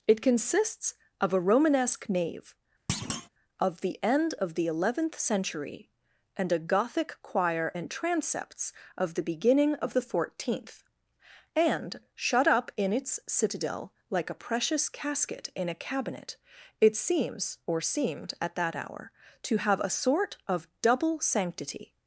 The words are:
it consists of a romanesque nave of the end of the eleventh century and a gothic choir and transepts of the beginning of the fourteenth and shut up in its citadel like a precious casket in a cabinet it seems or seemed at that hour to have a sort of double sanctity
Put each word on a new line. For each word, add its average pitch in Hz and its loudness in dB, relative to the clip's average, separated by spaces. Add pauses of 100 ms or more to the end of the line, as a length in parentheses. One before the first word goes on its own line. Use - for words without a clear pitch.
it 220 6
consists - 2 (240)
of 185 2
a 190 4
romanesque 254 4
nave - -4 (1040)
of 185 0
the 185 -4
end 294 2
of 175 -4
the 170 0
eleventh 220 0
century - -4 (460)
and 180 0
a 170 2
gothic 208 0
choir 165 0
and 175 -6
transepts - -4 (240)
of 170 -2
the 165 0
beginning 247 4
of - -6
the 254 4
fourteenth - -4 (720)
and 277 0 (160)
shut 262 2
up 247 2
in 196 0
its - -4
citadel - -2 (160)
like 180 -2
a 160 -10
precious 247 -2
casket - -6
in 175 -4
a 170 -6
cabinet - -8 (440)
it 220 8
seems - -2 (100)
or 165 2
seemed 165 -4
at 175 -4
that 165 -2
hour - -10 (320)
to 220 0
have 196 2
a 185 0
sort - 0 (100)
of 175 -2 (160)
double 302 2
sanctity - -4 (120)